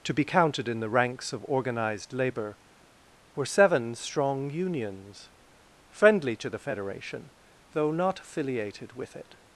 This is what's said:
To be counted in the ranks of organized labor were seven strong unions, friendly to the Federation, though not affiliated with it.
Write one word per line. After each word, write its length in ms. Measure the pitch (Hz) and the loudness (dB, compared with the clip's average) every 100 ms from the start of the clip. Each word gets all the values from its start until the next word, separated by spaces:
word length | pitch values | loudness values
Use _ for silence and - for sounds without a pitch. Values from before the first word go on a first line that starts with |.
To 80 | - | -2
be 100 | 135 | 0
counted 440 | 143 180 165 139 120 | 4 4 4 2 -4
in 120 | 113 | -4
the 100 | 110 | 2
ranks 420 | 120 123 127 - | 4 2 -2 -10
of 140 | 117 - | -10 -2
organized 640 | 131 127 117 110 104 - | -2 0 -2 -2 -4 -8
labor 460 | 127 127 123 107 101 - - - - - - - | -2 -2 -2 -8 -10 -20 -20 -20 -20 -20 -20 -14
were 100 | - | -6
seven 480 | 131 - 196 156 117 | 0 6 6 6 0
strong 540 | 117 - 156 139 135 143 | -8 -6 -2 0 0 -4
unions, 800 | 156 185 160 107 95 98 98 - - - - - - - | -4 -4 -2 -4 -8 -16 -20 -20 -20 -20 -20 -20 -20 -20
friendly 460 | - 214 208 139 110 | 6 8 8 0 -4
to 120 | 123 | -6
the 100 | 110 | -6
Federation, 720 | - 101 98 95 - 123 143 - - - - | -6 -6 -6 -8 -10 -12 -14 -20 -20 -20 -8
though 180 | 156 151 | -2 0
not 280 | 160 185 185 | 2 0 -2
affiliated 760 | - - 135 123 104 - 110 | -8 -6 -4 -2 -6 -10 -16
with 220 | 120 117 | -12 -12
it. 200 | - - - - | -14 -18 -20 -20